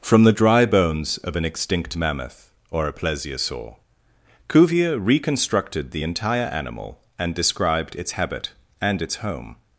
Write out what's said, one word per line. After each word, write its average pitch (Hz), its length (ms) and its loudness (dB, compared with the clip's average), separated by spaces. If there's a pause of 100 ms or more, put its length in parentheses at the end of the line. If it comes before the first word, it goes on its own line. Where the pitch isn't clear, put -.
From 113 220 6
the 110 100 8
dry 110 320 6
bones 82 540 2
of 80 160 -8
an 82 100 0
extinct 85 520 -4
mammoth 73 540 -6 (220)
or 80 160 -2
a 71 60 -6
plesiosaur, 67 800 -6 (720)
Cuvier 165 500 4
reconstructed 104 920 0
the 78 140 -4
entire 107 440 -4
animal 57 540 -10 (180)
and 85 160 -4
described 82 600 -2
its - 160 -8
habit - 400 -4 (300)
and 101 200 0
its 80 160 -6
home. 60 400 -8 (220)